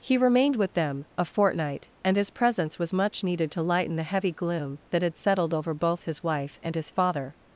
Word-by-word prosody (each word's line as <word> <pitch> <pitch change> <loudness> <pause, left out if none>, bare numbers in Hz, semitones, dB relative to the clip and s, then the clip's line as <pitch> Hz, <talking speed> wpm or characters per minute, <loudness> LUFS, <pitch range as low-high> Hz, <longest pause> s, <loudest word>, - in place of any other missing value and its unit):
He 260 -1 +3
remained 255 +2 +5
with 200 -5 0
them 145 -4 -1
a 175 - +1
fortnight, 165 -6 0
and 190 +1 +3
his 200 0 +1
presence 230 - +1
was 170 -1 -1
much 195 +2 +1
needed 175 -4 0
to 170 - -2
lighten 175 0 +1
the 160 +2 -4
heavy 195 -1 +1
gloom 160 -4 -4
that 175 0 +1
had 170 -2 0
settled 185 -5 +2
over 160 0 -1
both 170 +2 -1
his 160 0 -4
wife 150 -4 -2
and 165 -1 -4
his 160 -2 -2
father. 160 -7 -1
170 Hz, 215 wpm, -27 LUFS, 160-195 Hz, -, remained